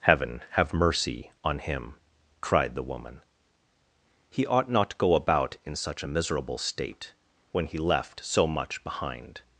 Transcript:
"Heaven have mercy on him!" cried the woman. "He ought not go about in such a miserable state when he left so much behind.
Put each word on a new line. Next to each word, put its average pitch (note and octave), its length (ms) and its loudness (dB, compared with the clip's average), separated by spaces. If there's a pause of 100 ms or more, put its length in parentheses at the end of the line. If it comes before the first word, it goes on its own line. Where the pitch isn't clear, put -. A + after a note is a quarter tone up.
"Heaven C2+ 400 4 (100)
have E2 200 2
mercy E2 600 0 (120)
on D2 140 -2
him!" C2+ 380 -6 (440)
cried C2 360 2
the C2 60 -4
woman. A#1+ 380 -10 (1080)
"He C3 160 -2
ought B2+ 240 0
not G#2+ 280 2
go F2+ 160 6
about D2 420 2 (100)
in D2 80 -6
such - 300 -8
a C#2+ 40 -8
miserable C#2+ 520 -2
state - 560 -8 (380)
when E2+ 140 0
he D#2+ 120 -8
left D#2+ 460 0
so - 220 4
much D2+ 380 -4
behind. C2 560 -8 (200)